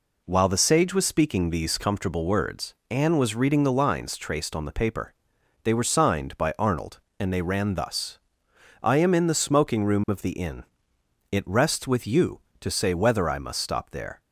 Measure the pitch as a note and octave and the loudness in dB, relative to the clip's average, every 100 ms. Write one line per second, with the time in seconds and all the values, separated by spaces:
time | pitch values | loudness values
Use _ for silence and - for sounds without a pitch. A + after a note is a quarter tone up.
0 | _ _ - F#2 F#2 F#2 - D#3+ F3 F#3+ | _ _ -2 2 4 2 4 4 4 0
1 | - - D3+ G2+ E2+ E2 D#2+ - G#2 G2+ | 0 2 2 2 0 0 -2 -2 -2 -2
2 | G2 E2+ E2 G2+ A#1+ - - _ _ B2+ | -2 -2 0 0 0 -6 -12 _ _ 0
3 | D#3 E3 A#2+ A2 C3+ D3 C#3+ B2+ C#3 D#2 | 2 2 2 2 2 4 2 2 0 -2
4 | B1+ - - D#2 - D#2+ D2 - A2+ - | -6 -12 -6 -6 -4 -6 -6 -2 -2 -2
5 | - _ _ _ _ _ A2+ A2+ A#2+ - | -12 _ _ _ _ _ -2 0 0 2
6 | D3+ D#2+ C#2 - D#2 - G#2+ D#2 G1+ - | 2 2 -4 -4 -4 0 0 0 -6 -16
7 | _ _ G2 F#2 E2+ G2 G2+ E2+ - - | _ _ -2 -2 -2 -2 -2 -4 -6 -8
8 | - - _ _ _ _ - _ - C#3+ | -10 -14 _ _ _ _ -20 _ 0 4
9 | F3+ F3 E3+ D#3 - C#3+ D3+ A2+ G#2 G2+ | 4 4 2 0 2 2 4 2 2 2
10 | G#2 G2 F#2 - F2 B1 - _ _ _ | 0 -2 -4 -4 -6 -8 -16 _ _ _
11 | _ _ _ G2 - G2+ D#3 - - B2 | _ _ _ -4 0 0 2 -2 -2 -2
12 | G#2 C#3 D3+ G2 _ _ F#2+ - G2 E2+ | 0 0 0 -4 _ _ -6 -2 0 2
13 | A2+ G#2+ E2 C#2 B1+ - - A#1+ - C2+ | 2 2 0 -2 -6 -8 -4 -4 -6 -10
14 | G1+ - _ | -10 -12 _